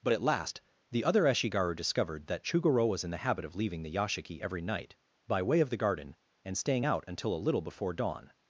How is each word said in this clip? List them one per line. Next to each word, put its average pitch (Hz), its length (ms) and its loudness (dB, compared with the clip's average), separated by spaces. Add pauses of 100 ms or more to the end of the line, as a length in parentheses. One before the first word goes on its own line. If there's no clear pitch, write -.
But 127 100 4
at 107 100 2
last 117 400 -2 (300)
the 120 120 0
other 185 200 4
ashigaru 98 520 2
discovered 82 520 -2
that 87 160 -4
Chugoro 143 440 4
was 92 160 -2
in 87 60 -4
the 85 80 -4
habit 85 280 -2
of 82 120 -10
leaving 90 260 -2
the 80 120 -6
yashiki 95 480 -4
every 90 200 -4
night, 95 340 -6 (300)
by 98 160 2
way 135 180 4
of 139 100 2
the 120 60 0
garden, 85 400 -2 (280)
and 95 120 -4
staying 127 300 0
out 110 240 0
until 92 260 -2
a 82 40 0
little 107 240 0
before 85 320 -4
dawn. 82 380 -4 (180)